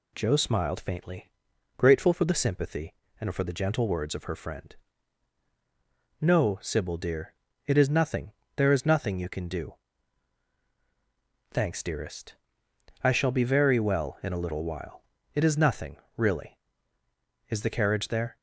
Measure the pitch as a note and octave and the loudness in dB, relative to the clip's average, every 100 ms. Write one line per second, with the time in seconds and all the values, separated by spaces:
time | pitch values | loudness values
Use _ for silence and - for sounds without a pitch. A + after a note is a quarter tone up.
0 | _ - G#2+ D3 - G#2 D#2+ F2 - F2+ | _ -4 0 0 2 0 0 -4 -6 -8
1 | - F#2 - _ _ _ _ - B2+ C3+ | -8 -14 -14 _ _ _ _ 4 6 8
2 | F3+ E3+ E3 E3+ A2+ F2 D#2+ - D#2+ _ | 4 2 0 0 -2 -2 -6 -6 -10 _
3 | _ _ G#2+ - F2+ E2+ G2 G2+ A2+ E2+ | _ _ -6 -4 -4 -2 -2 0 -2 -2
4 | D#2 E2 - E2 - C#2+ - - _ _ | -4 -8 -8 -8 -8 -12 -14 -20 _ _
5 | _ _ _ _ _ _ _ _ _ _ | _ _ _ _ _ _ _ _ _ _
6 | _ _ D#3 F3 A#2 G2 - A2+ F2+ E2+ | _ _ 4 4 4 0 -2 -2 0 -4
7 | F2 D#2+ D#2 _ _ _ - C#3+ C#3 D#3 | -4 -4 -8 _ _ _ 2 4 4 4
8 | D#3+ F2 D2 _ _ - C#3 C#3+ D#3 D#3 | 0 -2 -6 _ _ 0 2 4 2 0
9 | - F#2 F2+ - F2 F2+ D#2 - _ _ | 0 -4 -6 -6 -4 -4 -6 -12 _ _
10 | _ _ _ _ _ _ _ _ _ _ | _ _ _ _ _ _ _ _ _ _
11 | _ _ _ _ _ - G2 - - D2+ | _ _ _ _ _ -2 -2 -4 -6 -6
12 | D#2 - - _ _ _ _ _ - _ | -8 -12 -20 _ _ _ _ _ -20 _
13 | B2+ B2+ C3 B2+ B2 C#3 C#3+ B2 G#2+ F2+ | 0 0 0 0 2 2 4 2 2 0
14 | C#2+ - F#2+ F2+ E2+ D#2 E2 D2+ - - | -2 -6 -6 -4 -4 -4 -4 -6 -10 -16
15 | _ _ _ D3 D#3+ D3 D3+ - D2+ C#2+ | _ _ _ 0 0 2 0 0 -10 -12
16 | _ - A2 E2 - _ _ _ _ _ | _ 0 0 0 -6 _ _ _ _ _
17 | _ _ _ _ _ G#2+ A2 - G#2 G#2 | _ _ _ _ _ -4 -2 0 0 0
18 | - A2+ A#2 - | -2 -4 -4 -8